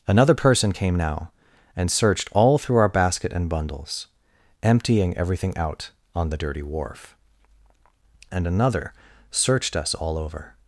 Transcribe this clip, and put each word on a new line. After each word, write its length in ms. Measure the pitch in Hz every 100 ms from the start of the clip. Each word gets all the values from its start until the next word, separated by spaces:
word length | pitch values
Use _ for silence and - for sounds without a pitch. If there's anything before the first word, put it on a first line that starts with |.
| -
Another 260 | 104 139
person 400 | 147 139 123 107
came 240 | 92 95
now, 340 | 90 80 76 90 _ _ _ _
and 160 | - 90
searched 380 | - 110 90 -
all 260 | 101 120 147
through 200 | - 120
our 120 | 104
basket 420 | 95 90 - 90
and 160 | 87 85
bundles, 600 | 80 78 71 73 - - _ _ _ _ _
emptying 520 | 113 117 - 110 90
everything 400 | - 87 92 95 -
out 340 | 80 - - _ _
on 140 | 85 82
the 80 | 76
dirty 240 | 76 71
wharf. 540 | 71 78 64 - - _ _ _ _ _ _ _ _ _ _ _ -
And 160 | 92 87
another 460 | 90 127 98 - _ - _ _
searched 440 | - - 131 - 87
us 180 | -
all 240 | - 80 80
over. 360 | 78 76 - _